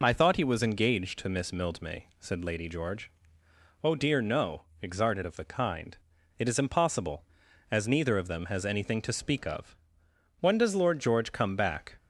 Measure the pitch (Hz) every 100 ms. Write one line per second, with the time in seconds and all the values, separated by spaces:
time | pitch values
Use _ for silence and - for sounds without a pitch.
0 | 123 120 165 190 143 117 117 104 113 110
1 | 92 - 95 92 87 90 87 80 82 85
2 | - _ - 90 87 82 85 85 85 104
3 | - _ - _ _ _ - _ 156 156
4 | 156 143 107 123 95 76 _ - 90 90
5 | 113 95 87 - 82 - 120 82 - -
6 | _ _ _ _ 120 120 139 - 170 -
7 | 87 73 _ _ _ _ _ 110 107 143
8 | 139 101 90 85 87 98 101 104 101 110
9 | - - - 143 80 - - - _ _
10 | _ _ _ _ 175 220 233 196 175 156
11 | 123 117 113 - 107 98 101 76 - -